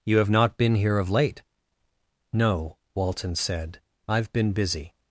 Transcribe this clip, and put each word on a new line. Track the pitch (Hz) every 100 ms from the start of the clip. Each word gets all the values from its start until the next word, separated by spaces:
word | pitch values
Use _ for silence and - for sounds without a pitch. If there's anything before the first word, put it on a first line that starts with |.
"You | - 107
have | 104
not | 110 117 -
been | 117
here | 110 107 104
of | 92
late." | 107 143 - _ _ _ _ _ _ _ _ _
"No," | 110 113 87 78 - _
Walton | 98 92 90 92
said. | 85 - 87 82 - _ _ -
"I've | 110 110
been | 120 110
busy." | 98 95 82 76 _ _